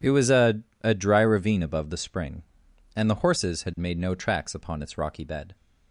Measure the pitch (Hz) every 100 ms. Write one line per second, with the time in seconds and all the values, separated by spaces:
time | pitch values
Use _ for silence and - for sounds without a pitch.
0 | 131 139 123 131 120 107 - _ 113 104
1 | 101 104 110 107 98 104 78 80 76 82
2 | - 92 73 78 - _ _ _ _ 107
3 | 110 104 175 175 92 82 95 85 87 85
4 | 90 92 - 87 - 90 - 78 73 -
5 | 78 - 78 78 80 - _ _ _